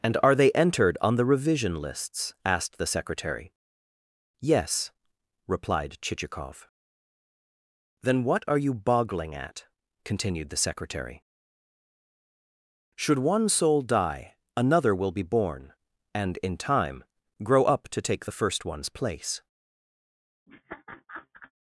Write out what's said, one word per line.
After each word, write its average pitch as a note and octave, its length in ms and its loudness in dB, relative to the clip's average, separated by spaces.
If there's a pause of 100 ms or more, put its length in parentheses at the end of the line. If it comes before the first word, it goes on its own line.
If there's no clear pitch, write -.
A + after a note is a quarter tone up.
"And A2+ 200 2
are C#3 120 8
they C3+ 180 8
entered A2+ 460 4
on A2+ 160 4
the A#2+ 100 4
revision C3+ 540 2
lists?" - 540 -8 (100)
asked F#2 340 -2
the E2 100 -2
secretary. D#2+ 640 -6 (840)
"Yes," - 520 0 (560)
replied E2 540 -2
Chichikov. - 680 -10 (1300)
"Then B2+ 220 0
what D#3 240 0
are D3 100 0
you C#3 160 0
boggling G#2 600 0
at?" - 300 -12 (380)
continued F2 460 -4
the - 140 -2
Secretary. C#2+ 600 -6 (1700)
"Should C#3+ 240 0
one G3+ 280 2
soul D3+ 360 2
die, F2+ 540 -2 (200)
another B2+ 380 4
will F#2+ 160 -2
be F#2+ 120 -4
born, E2 500 -2 (420)
and F#2+ 220 -2
in F#2 200 -4
time D#2+ 460 -2 (400)
grow C3+ 220 4
up D3 240 2
to - 120 -4
take - 240 -4
the - 160 -10
first G2+ 240 -2
one's D#2 240 -6
place." - 540 -6 (2250)